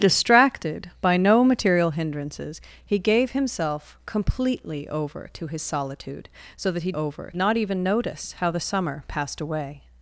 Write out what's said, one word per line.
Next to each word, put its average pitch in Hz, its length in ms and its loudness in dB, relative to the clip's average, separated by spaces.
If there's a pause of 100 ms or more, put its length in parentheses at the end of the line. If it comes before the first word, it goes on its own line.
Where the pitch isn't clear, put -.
Distracted 196 880 4 (100)
by 180 180 4
no 208 260 6
material 180 480 4
hindrances, 147 680 -6 (240)
he - 140 0
gave 226 360 2
himself 170 760 -4
completely 214 800 -2
over 151 440 -6
to - 120 -8
his 156 160 -8
solitude, 139 640 -8 (300)
so 190 140 0
that 170 100 -4
he 180 120 -4
over 151 400 -6
not 196 220 2
even 196 260 0
notice 190 580 -2
how 175 120 0
the 170 80 -2
summer 156 480 -4
passed - 320 -6
away. 147 440 -6 (180)